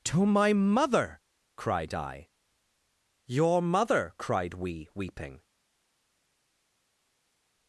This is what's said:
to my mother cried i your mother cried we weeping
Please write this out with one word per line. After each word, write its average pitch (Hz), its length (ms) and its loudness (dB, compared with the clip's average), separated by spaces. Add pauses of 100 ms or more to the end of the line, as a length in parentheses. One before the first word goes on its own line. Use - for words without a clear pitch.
to 180 220 2
my 208 260 4
mother 202 680 2 (340)
cried 87 380 -2
i 71 340 -8 (1000)
your 165 340 2
mother 175 560 0
cried 92 380 -4
we 87 400 -8
weeping 85 480 -10 (2250)